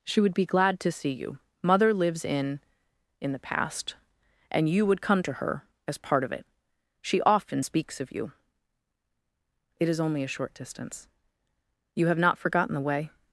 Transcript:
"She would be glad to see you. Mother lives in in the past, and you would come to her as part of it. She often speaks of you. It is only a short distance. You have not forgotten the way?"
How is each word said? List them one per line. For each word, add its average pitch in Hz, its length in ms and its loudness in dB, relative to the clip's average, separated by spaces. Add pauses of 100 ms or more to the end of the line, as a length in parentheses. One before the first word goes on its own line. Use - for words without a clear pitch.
"She - 160 0
would 202 140 4
be 190 120 2
glad 185 360 2
to 175 100 0
see 147 200 -4
you. - 280 -8 (220)
Mother 196 320 6
lives 170 320 0
in 139 340 -2 (600)
in 139 140 -4
the 135 60 -6
past, - 560 -6 (540)
and 156 180 2
you 190 180 2
would 196 160 2
come 190 220 2
to 135 100 -6
her - 340 -6 (200)
as - 100 -6
part 135 260 0
of 127 80 -6
it. - 140 -10 (560)
She - 200 0
often 196 420 2
speaks - 380 -4
of 131 120 -6
you. 110 220 -6 (1400)
It 165 120 0
is 160 100 0
only 156 240 0
a 135 100 -6
short 131 200 -6
distance. - 560 -14 (840)
You 165 120 2
have 170 120 2
not 175 200 4
forgotten 175 360 0
the 143 60 -2
way?" 143 300 -2 (220)